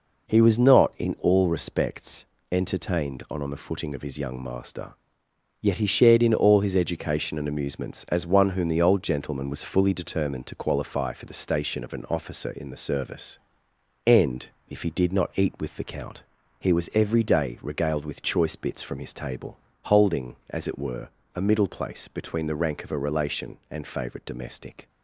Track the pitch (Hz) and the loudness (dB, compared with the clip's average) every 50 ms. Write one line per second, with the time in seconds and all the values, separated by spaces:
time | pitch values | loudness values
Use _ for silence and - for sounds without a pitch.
0 | _ _ _ _ _ - 107 113 113 117 110 113 123 135 131 107 78 - _ - | _ _ _ _ _ 2 4 6 6 6 6 6 6 8 8 8 8 4 _ -4
1 | - 92 - - - 87 92 95 92 87 82 78 - - _ 82 71 60 - - | -4 -4 -2 0 2 4 4 4 4 2 0 -2 -4 -2 _ -2 -2 -2 -4 -12
2 | - - - - - _ _ _ _ _ 90 92 95 - - 87 - - 90 82 | -12 -12 -12 -12 -14 _ _ _ _ _ -2 -2 0 0 -2 -4 -2 -2 -2 -2
3 | 73 71 67 64 71 _ - 76 71 69 71 69 - - 82 76 - 76 71 69 | -2 -4 -6 -10 -10 _ -6 -6 -4 -4 -6 -8 -8 -8 -6 -6 -4 -6 -6 -6
4 | 71 71 67 73 69 65 64 64 64 62 62 60 - - - - 50 50 - _ | -6 -8 -6 -4 -6 -6 -6 -8 -8 -8 -8 -8 -10 -10 -10 -10 -12 -12 -16 _
5 | _ _ _ _ _ _ _ _ _ _ _ _ - 104 90 85 110 101 - - | _ _ _ _ _ _ _ _ _ _ _ _ -2 -2 0 2 0 0 4 6
6 | 123 117 117 117 120 117 113 - - 104 104 101 104 101 92 95 87 85 87 - | 8 8 8 8 6 4 4 6 6 6 6 6 4 2 2 2 2 2 -4 -6
7 | - 85 76 78 - - 78 76 73 73 73 76 71 71 - - 67 53 - - | -2 -2 -2 -2 -2 -4 -4 -4 -4 -2 -2 -2 -2 -4 -4 -6 -8 -8 -10 -12
8 | - - - 87 82 85 92 98 98 98 90 92 87 82 80 82 85 90 98 95 | -4 -2 -2 -2 0 4 4 6 6 4 2 0 0 0 2 4 4 4 4 2
9 | - - 80 71 71 - 71 67 67 69 69 73 - - - 95 98 98 92 87 | 0 -2 -2 -2 -2 -4 -6 -4 -4 -4 -6 -6 -8 0 2 2 2 2 0 0
10 | 85 - - 82 76 71 69 64 65 - - - - - 76 71 71 - - 71 | -2 -2 -2 0 -2 -2 -4 -6 -8 -10 -10 -6 -2 0 0 0 -2 -2 -4 -2
11 | 67 64 60 - - - - - - - 78 76 73 - - - 60 - 69 65 | -2 -2 -6 -10 -12 -8 -6 -6 -2 -2 -2 -2 -2 -4 -6 -6 -6 -6 -8 -10
12 | - - 82 80 - - - - - 55 - - 71 69 65 - - - 73 69 | -4 -4 -4 -4 -4 -6 -6 -4 -4 -4 -6 -8 -10 -8 -8 -6 -2 -2 -2 -2
13 | 65 - - - - - - _ _ _ _ _ _ _ _ _ _ _ _ _ | -2 -6 -8 -10 -10 -10 -10 _ _ _ _ _ _ _ _ _ _ _ _ _
14 | _ 120 120 107 82 67 64 65 - - _ _ _ _ 73 - - 85 80 - | _ 6 6 6 6 4 -2 -6 -10 -16 _ _ _ _ -12 -6 -6 -4 0 0
15 | 90 87 95 98 - - _ - 98 92 - - 78 76 - - 78 - - 76 | 0 2 2 0 -2 0 _ 0 0 0 0 -4 -8 -8 -6 -10 -10 -8 -8 -12
16 | 62 50 - - - _ _ _ _ _ _ _ - 95 85 85 85 - - 110 | -12 -12 -14 -16 -18 _ _ _ _ _ _ _ 2 2 2 2 0 0 0 0
17 | 107 101 113 117 113 107 98 78 71 62 58 - - 71 76 - 85 80 78 76 | 2 4 2 0 4 4 2 2 2 -4 -8 -8 -10 -8 -4 -2 -2 0 0 -2
18 | 71 76 73 - - - - 90 82 80 - - - 71 - - - - 73 69 | -4 -6 -10 -6 -6 -2 0 2 0 0 -2 -4 -6 -6 -6 -6 -10 -8 -10 -8
19 | 71 - - - 76 69 65 62 50 55 - _ _ _ _ _ _ - 107 104 | -8 -10 -8 -8 -6 -6 -6 -8 -10 -14 -14 _ _ _ _ _ _ 4 6 6
20 | 104 98 82 71 64 62 58 _ _ - - 82 - - - - 69 65 62 57 | 6 4 2 -2 -6 -8 -14 _ _ -10 -8 -6 -4 -4 -6 -4 -6 -6 -6 -6
21 | 55 - _ _ _ _ _ 90 95 104 107 104 101 92 - - - - - - | -10 -12 _ _ _ _ _ -2 0 2 2 2 2 -2 -2 -6 -8 -6 -6 -10
22 | - - _ 82 - - - 82 80 78 78 76 82 80 76 - - - 80 71 | -12 -8 _ -8 -8 -4 -4 -4 -2 -2 -2 0 -2 -2 -2 -6 -8 -6 -6 -4
23 | 69 73 76 76 76 73 - - - 57 52 _ _ _ 76 78 73 - - 69 | -2 -2 0 0 -2 -2 -4 -6 -8 -10 -14 _ _ _ -10 -10 -10 -6 -6 -6
24 | 64 58 - - _ - 64 62 60 60 - - - - - - - _ _ _ | -6 -6 -8 -10 _ -8 -8 -8 -8 -8 -10 -10 -12 -14 -18 -18 -20 _ _ _